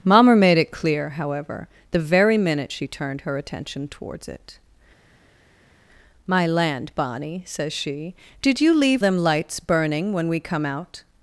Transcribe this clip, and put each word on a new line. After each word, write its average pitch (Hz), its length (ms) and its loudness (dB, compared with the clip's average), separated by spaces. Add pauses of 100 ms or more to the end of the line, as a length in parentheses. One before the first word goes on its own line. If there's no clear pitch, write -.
Mommer 233 320 8
made 185 220 6
it 160 140 0
clear, 147 400 -2
however, 147 560 -8 (240)
the 180 80 0
very 185 380 4
minute 156 360 -2
she - 160 -8
turned 139 340 -8
her 139 140 -6
attention - 540 -10
towards - 400 -14
it. - 280 -18 (1700)
"My 185 220 2
land, 165 480 -2
Bonnie!" 147 480 -6
says 151 300 -8
she. 151 420 -8 (240)
"Did 269 220 0
you 320 120 4
leave 269 300 2
them 190 240 2
lights 156 380 0
burning 160 520 0
when 165 160 -2
we 165 120 -2
come 151 260 -4
out 143 380 -8 (180)